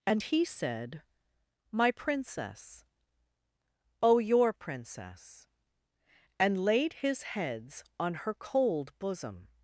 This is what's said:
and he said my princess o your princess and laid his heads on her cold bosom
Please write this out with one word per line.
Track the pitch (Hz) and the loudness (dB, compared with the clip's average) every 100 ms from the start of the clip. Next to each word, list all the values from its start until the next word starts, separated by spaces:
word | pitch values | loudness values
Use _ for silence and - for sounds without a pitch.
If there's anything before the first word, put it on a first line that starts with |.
and | - 220 | 2 0
he | - 311 | 2 0
said | 339 - 139 113 120 151 _ _ _ _ _ _ _ | 0 -2 -4 -4 -6 -12 _ _ _ _ _ _ _
my | 214 240 | 2 2
princess | - - 285 262 - 104 104 - - _ _ _ _ _ _ _ _ _ _ _ _ | 2 -4 -2 -4 -8 -8 -10 -18 -20 _ _ _ _ _ _ _ _ _ _ _ _
o | 233 233 | 6 6
your | 214 240 233 | 6 6 4
princess | - - 131 113 - 90 90 - - - _ _ _ _ _ _ _ _ _ | 2 -8 -10 -10 -12 -12 -14 -20 -20 -20 _ _ _ _ _ _ _ _ _
and | 196 190 | 2 4
laid | 190 226 311 | 4 2 2
his | - 277 262 | -2 -2 -2
heads | - 214 156 113 120 - - - | -6 -4 -4 -6 -10 -16 -18 -6
on | 175 | -4
her | 165 - | -2 -6
cold | 214 - 269 254 156 139 _ | -8 0 2 2 0 -4 _
bosom | 196 185 117 90 92 _ | -6 -6 -8 -12 -18 _